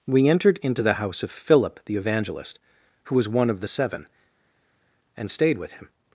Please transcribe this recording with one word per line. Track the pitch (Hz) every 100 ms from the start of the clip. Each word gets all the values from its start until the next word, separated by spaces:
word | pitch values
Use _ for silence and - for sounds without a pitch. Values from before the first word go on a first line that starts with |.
| -
We | 131 135
entered | 175 208 175
into | 131 123
the | 107
house | 104 104 87
of | 101
Philip | - - 147 95 -
the | -
evangelist, | 104 101 110 98 76 - - _ _ _ _
who | -
was | 127 107
one | 120 120
of | 98
the | 98
seven, | - 131 - 73 _ _ _ _ _ _ _ _ _ _ -
and | 104
stayed | - 160 113
with | 80
him. | - - _ _